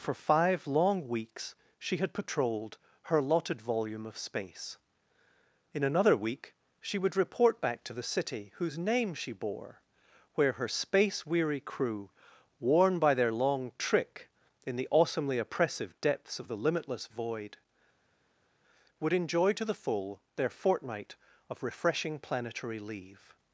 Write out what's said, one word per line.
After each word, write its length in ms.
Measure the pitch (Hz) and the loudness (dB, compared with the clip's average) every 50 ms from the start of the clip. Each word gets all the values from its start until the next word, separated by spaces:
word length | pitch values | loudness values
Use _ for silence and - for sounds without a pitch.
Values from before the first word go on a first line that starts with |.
For 140 | - - 127 | -4 -4 -6
five 500 | - - - 151 156 170 185 185 165 - | -4 2 4 4 6 6 4 2 0 -2
long 420 | 151 139 151 175 196 202 185 143 | 0 2 4 4 4 2 0 -2
weeks 460 | 120 120 113 110 _ _ - - - - _ _ _ _ | -4 -4 -4 -4 _ _ -14 -14 -14 -14 _ _ _ _
she 200 | _ - - 190 | _ -6 -6 -2
had 140 | 139 185 180 | -2 -2 -4
patrolled 680 | _ - - - - 156 135 120 113 107 110 107 - _ _ _ _ _ _ | _ -8 -8 -4 -2 0 0 0 0 -2 -6 -8 -12 _ _ _ _ _ _
her 160 | - 170 151 | 2 2 2
allotted 420 | 135 135 156 170 160 - 170 113 | 4 4 2 2 2 -2 -6 -4
volume 460 | 107 117 117 113 110 107 110 110 110 | -2 -2 -2 -2 -2 -4 -6 -8 -10
of 100 | 110 - | -10 -10
space. 600 | - - - - 113 98 90 - - - - - _ _ _ _ _ _ _ _ _ _ _ _ _ _ _ _ _ _ _ - | -10 -12 -4 -4 -4 -4 -4 -12 -14 -14 -14 -14 _ _ _ _ _ _ _ _ _ _ _ _ _ _ _ _ _ _ _ -2
In 80 | 156 139 | 0 0
another 340 | 139 143 175 208 220 156 | 2 2 4 6 6 4
week 380 | 104 104 110 131 - - - _ _ _ _ _ _ | 4 2 -4 -4 -6 -12 -20 _ _ _ _ _ _
she 160 | - - - | -10 -6 -4
would 180 | 196 180 190 - | -2 -2 0 0
report 460 | 190 180 - - - 240 233 220 _ | 0 -2 -2 2 4 4 4 4 _
back 220 | - 123 123 - _ | -4 -4 -4 -4 _
to 100 | - 117 | -10 -10
the 160 | 120 120 - | -8 -8 -4
city 400 | - - 160 - 135 110 101 104 _ | -4 -4 -4 -2 -6 -8 -10 -12 _
whose 240 | - 175 165 139 160 | -6 -4 -4 -4 -4
name 340 | 175 202 233 254 240 196 156 | -4 -2 0 0 -2 -4 -6
she 180 | - - 135 | -8 -8 -10
bore, 480 | 113 92 117 104 98 - - - - _ _ _ _ _ _ _ _ _ _ _ _ | -8 -6 -4 -4 -4 -6 -10 -14 -18 _ _ _ _ _ _ _ _ _ _ _ _
where 200 | - 147 135 117 | 2 4 4 2
her 140 | - 127 | 0 -4
space 560 | 110 - - - _ - 196 208 202 - - - | -4 -4 -6 -4 _ 4 4 4 4 0 -8 -4
weary 360 | 151 170 170 165 151 147 135 | -2 0 0 2 0 -2 -4
crew, 500 | _ - - - 139 120 110 104 101 95 _ _ _ - - _ _ _ _ _ | _ -10 -4 -2 -2 -2 -2 -4 -8 -12 _ _ _ -20 -20 _ _ _ _ _
worn 380 | 127 120 147 170 185 190 185 | 0 4 6 6 6 6 4
by 160 | 170 156 147 139 | 4 4 4 6
their 180 | 123 120 117 | 4 2 2
long 420 | 113 113 127 139 143 131 131 120 _ | 2 2 2 2 2 0 -4 -8 _
"trick" 500 | - - - - 175 - _ _ - - _ _ _ _ _ _ _ _ | -8 -2 2 2 2 2 _ _ -20 -20 _ _ _ _ _ _ _ _
in 100 | 127 120 | -6 -4
the 120 | 120 131 - | -4 -2 4
awesomely 480 | - 156 170 - - 175 147 139 131 | 4 4 4 4 2 -4 -2 0 -2
oppressive 560 | 120 110 _ - - 175 156 - - 117 87 - _ | -2 -2 _ 0 0 0 0 0 -8 -8 -8 -8 _
depths 380 | - 147 139 - _ - - - | 0 0 0 0 _ -14 -12 -12
of 80 | 117 | -8
the 100 | 98 113 | -8 -6
limitless 480 | 101 110 151 170 170 - - 127 110 - | 0 0 0 0 0 -4 -6 -8 -8 -8
void, 520 | - - 120 117 117 113 110 104 104 - _ _ _ _ _ _ _ _ _ _ _ _ _ _ _ _ _ _ _ _ _ _ _ _ _ _ _ _ _ | -10 -8 -6 -4 -4 -4 -6 -8 -12 -14 _ _ _ _ _ _ _ _ _ _ _ _ _ _ _ _ _ _ _ _ _ _ _ _ _ _ _ _ _
would 140 | 151 156 | -2 0
enjoy 400 | 175 180 175 147 170 170 180 196 | 0 0 0 0 2 2 4 4
to 120 | 208 - 226 | 2 0 -4
the 140 | 214 208 - | -4 -6 -4
full 400 | - 139 117 101 95 98 101 - _ _ _ | -2 -2 -2 -2 -2 -6 -8 -12 _ _ _
their 160 | - 135 120 | -2 -2 -2
fortnight 640 | - - - 190 185 - 147 127 110 104 101 - - _ _ _ _ _ _ _ | -2 0 2 2 2 2 -2 -8 -8 -8 -10 -12 -18 _ _ _ _ _ _ _
of 140 | 123 - | -10 -6
refreshing 560 | - 123 - - - 170 160 - - 160 156 143 | -6 -8 -6 0 0 0 2 2 -4 -6 -8 -8
planetary 640 | - - 147 127 120 117 110 - - 120 110 110 | -6 -4 -4 -4 -4 -6 -8 -8 -8 -8 -8 -8
leave. 520 | 104 104 110 101 90 92 98 95 _ - - _ _ _ | -8 -8 -10 -10 -12 -16 -20 -20 _ -20 -20 _ _ _